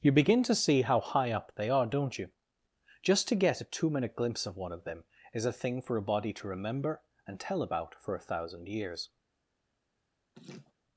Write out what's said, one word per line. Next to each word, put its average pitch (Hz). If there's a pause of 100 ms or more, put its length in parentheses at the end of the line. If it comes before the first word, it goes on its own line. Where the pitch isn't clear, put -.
You 147
begin 151
to 233
see 143
how 127
high 127
up 107
they 107
are, 131
don't 139
you? 90 (720)
just 196
to 240
get 180
a -
two -
minute 135
glimpse 117
of 98
one 92
of 87
them 85 (300)
is 113
a 120
thing 127
for 123
a 107
body 104
to -
remember 113 (240)
and 98
tell 170
about 82
for -
a 85
thousand 87
years. 98 (1900)